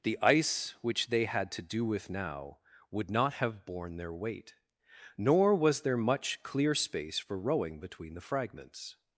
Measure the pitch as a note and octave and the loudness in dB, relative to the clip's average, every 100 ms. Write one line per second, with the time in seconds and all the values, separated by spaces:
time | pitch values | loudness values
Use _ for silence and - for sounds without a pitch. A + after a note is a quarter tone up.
0 | A#2 G#2+ G#2+ D3+ D#3 - - - A#2 A2+ | -2 4 6 6 2 -4 -8 -6 -2 -2
1 | - A#2 G#2+ A2 F#2+ - F2 A2+ A#2 G2+ | 0 0 2 -2 -2 -6 -4 -2 0 -2
2 | - F#2+ F2+ C#2+ C#2+ - _ - _ G2+ | -4 -6 -4 -6 -10 -14 _ -20 _ -6
3 | F2+ A2 C#3 - A#2+ G#2+ F#2+ F2+ F2 E2+ | 0 2 2 0 -4 -4 -8 -6 -6 -6
4 | E2+ E2+ A2 G#2+ - _ _ _ _ - | -8 -6 -6 -8 -14 _ _ _ _ -20
5 | - - A2 F3 G3+ G3 D#3 C#3+ C3+ B2 | -18 -2 4 6 6 6 4 4 0 2
6 | A2+ C#3 - - - C#3 D3 D3 - E2 | 2 2 -2 -6 -4 0 2 2 -2 -4
7 | D#2 - - G2 G#2 D3+ E2 D#2 F2+ - | -4 -6 -4 -4 0 0 0 -6 -12 -10
8 | E2 E2+ - C#3 A#2+ D2+ C2 - - - | -10 -10 -4 -4 -4 -10 -16 -16 -16 -18
9 | _ | _